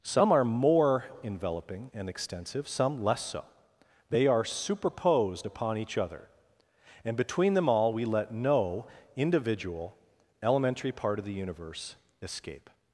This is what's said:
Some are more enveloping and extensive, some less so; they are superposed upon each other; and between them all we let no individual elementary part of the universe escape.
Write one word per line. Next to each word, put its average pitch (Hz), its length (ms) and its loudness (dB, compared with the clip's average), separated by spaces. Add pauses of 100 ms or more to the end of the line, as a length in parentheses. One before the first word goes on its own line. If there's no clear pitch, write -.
Some - 280 4
are 139 140 6
more 131 600 4 (180)
enveloping 95 680 -6
and 98 160 -6
extensive, 92 580 -8
some 135 360 -2
less 107 200 2
so; - 220 -8 (640)
they 127 180 4
are 117 160 6
superposed 147 1040 0
upon 110 320 -4
each 110 200 -6
other; 87 320 -4 (760)
and 117 140 -2
between 175 360 2
them 180 160 2
all 113 240 4
we 113 120 -2
let 110 280 -2
no 113 540 0 (280)
individual 110 800 -2 (460)
elementary 127 500 0
part 104 280 -4
of 101 60 -10
the 101 80 -8
universe 85 600 -10 (260)
escape. - 480 -12 (240)